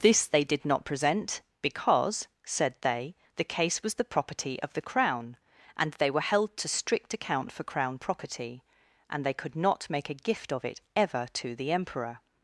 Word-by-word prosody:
This 215 +1 +9
they 150 -1 +5
did 145 0 0
not 140 -2 +3
present, 145 +8 +1 0.2
because, - - +3 0.2
said - - +1
they, 125 +7 0 0.2
the 165 - +1
case 165 +2 +1
was 220 0 0
the 245 +1 -2
property 140 -2 -2
of 145 - -5
the 155 - -2
Crown, 120 - +1 0.4
and 155 -1 +2
they 145 -1 +3
were 155 +2 +1
held 210 0 +3
to - - -2
strict - - +1
account - - -2
for - - -8
Crown 130 0 -1
property, 125 -7 -6 0.5
and 145 -2 -3
they 135 - +2
could - - -8
not 190 +2 +2
make 145 -2 -2
a 140 -3 -8
gift 215 -9 -1
of 130 - -4
it 120 - -5 0.2
ever 155 -13 +2
to 125 -2 -3
the 135 +5 -4
Emperor. 130 -10 -2
145 Hz, 190 wpm, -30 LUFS, 130-180 Hz, 0.5 s, This